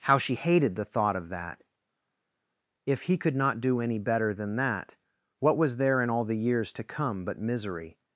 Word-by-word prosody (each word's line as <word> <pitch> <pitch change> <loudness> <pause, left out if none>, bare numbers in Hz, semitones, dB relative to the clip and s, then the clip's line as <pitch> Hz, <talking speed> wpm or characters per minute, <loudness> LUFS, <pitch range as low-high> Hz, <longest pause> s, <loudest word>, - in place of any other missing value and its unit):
How 135 0 +6
she 130 0 0
hated 140 - +3
the 105 - -3
thought 105 -3 +1
of 85 -2 -8
that! 85 -2 -9 1.2
If 140 -2 0
he 185 +1 +2
could 160 -4 0
not 135 -4 +2
do 125 0 +1
any 115 -1 -1
better 110 0 0
than 105 0 -5
that, 130 -8 -2 0.4
what 150 +2 +4
was 150 -7 +2
there 135 -1 +3
in 120 - 0
all 115 0 +1
the 110 0 -2
years 115 0 0
to 115 - -6
come 115 -6 -4
but - - -6
misery? 100 -8 -5
115 Hz, 200 wpm, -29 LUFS, 105-135 Hz, 1.2 s, How